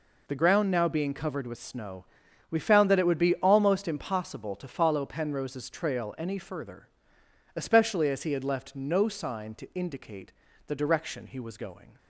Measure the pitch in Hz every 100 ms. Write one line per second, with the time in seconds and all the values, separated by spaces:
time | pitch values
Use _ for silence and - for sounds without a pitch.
0 | _ _ _ 139 170 202 202 180 170 151
1 | 143 139 156 135 123 120 - 123 104 95
2 | - _ _ _ _ 160 - 208 202 190
3 | 175 160 175 175 190 214 202 190 - 147
4 | - 190 180 120 107 98 131 - 165 151
5 | 139 165 156 143 135 131 - - 160 123
6 | 107 - 170 196 - 180 110 - _ _
7 | _ _ _ _ _ - - 226 226 185
8 | 151 135 160 139 135 131 - 135 135 180
9 | 214 - 147 110 107 107 131 180 180 139
10 | - 101 - _ _ _ - 139 147 156
11 | - 113 98 131 113 104 104 92 - _